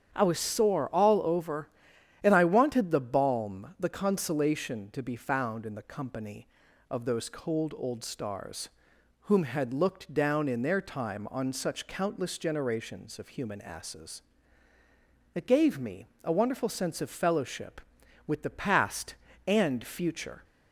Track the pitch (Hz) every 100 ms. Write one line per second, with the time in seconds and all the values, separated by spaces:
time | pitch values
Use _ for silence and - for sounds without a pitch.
0 | _ - 190 160 - - 214 180 127 170
1 | 208 208 160 175 170 147 - _ - -
2 | _ _ 202 190 170 208 285 262 180 156
3 | 120 139 139 120 104 95 110 - 175 -
4 | 196 196 - 151 151 151 - 117 101 139
5 | 123 120 - 135 120 113 110 104 - -
6 | 127 113 107 110 - _ _ _ _ 127
7 | 120 117 - - - 156 156 - 131 120
8 | - - 110 98 - - - _ _ _
9 | _ _ - 202 139 147 123 135 185 185
10 | - 143 147 151 147 117 135 190 185 139
11 | 113 101 104 127 131 131 165 - - -
12 | 196 208 180 - 170 151 131 113 - 107
13 | 98 - 101 - 117 101 98 82 - 80
14 | 80 - _ _ _ _ _ _ _ _
15 | _ _ _ 175 - 269 320 143 117 92
16 | 107 _ - 165 240 262 226 - 180 -
17 | 143 - 175 165 123 - - - - _
18 | - - - 151 180 - 202 180 104 -
19 | - - - - - 214 170 123 - -
20 | 175 - - - _ _ _